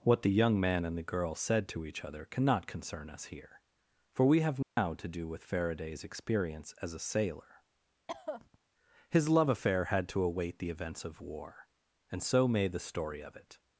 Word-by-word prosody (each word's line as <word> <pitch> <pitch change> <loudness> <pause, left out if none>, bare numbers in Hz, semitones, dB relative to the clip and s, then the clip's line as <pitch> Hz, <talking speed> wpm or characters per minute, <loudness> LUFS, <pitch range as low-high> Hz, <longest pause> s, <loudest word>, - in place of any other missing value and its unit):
What 120 0 +5
the 100 - +5
young 110 +1 +5
man 90 -2 +2
and 85 0 -3
the 85 - -7
girl 85 -3 -1
said 110 +1 +1
to 80 -3 -6
each 75 - -8
other 75 +1 -10
cannot 130 -7 +2
concern - - -8
us - - -11
here, - - -15 0.5
for 130 - +4
we 150 +4 +8
have 155 -4 0
now 110 -10 -1
to 85 - -9
do 85 -1 -7
with 80 0 -9
Faraday's 80 -4 -3
experience 85 -9 -3
as 85 -1 -6
a - - -6
sailor. 105 -4 -3 1.4
His 160 -2 +4
love 160 -3 +7
affair 95 -7 +2
had 95 -2 0
to 95 - 0
await 85 0 -2
the 85 -2 -4
events 80 0 -8
of - - -10
war, - - -12 0.4
and - - -6
so 130 0 +4
may 105 -5 +3
the 85 -1 -5
story 75 -1 -6
of 75 - -14
it. - - -20
90 Hz, 190 wpm, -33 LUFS, 85-115 Hz, 1.4 s, we